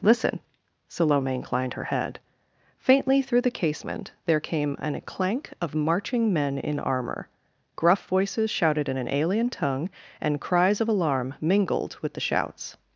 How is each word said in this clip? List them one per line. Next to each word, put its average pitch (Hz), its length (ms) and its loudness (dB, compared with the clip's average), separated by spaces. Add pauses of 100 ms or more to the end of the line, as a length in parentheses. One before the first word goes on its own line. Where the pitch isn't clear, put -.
'Listen!' - 380 2 (480)
Salome 143 480 2
inclined 127 400 -2
her 113 100 -6
head. 92 340 -4 (600)
Faintly 269 420 4
through 247 200 2
the 240 100 0
casement - 640 -4 (120)
there 156 140 4
came 147 400 -2
an 143 220 -4
clank 202 600 -4
of 151 140 -4
marching 196 580 0
men 143 240 0
in 143 220 -2
armor; - 480 -4 (480)
gruff 170 320 2
voices 196 420 0
shouted 151 400 0
in 135 80 -2
an 127 100 -2
alien 190 420 0
tongue, 143 400 -2 (300)
and 147 220 0
cries 185 400 2
of 220 80 0
alarm 139 520 0
mingled 175 600 2
with 151 140 -4
the - 80 -6
shouts. - 560 -4 (180)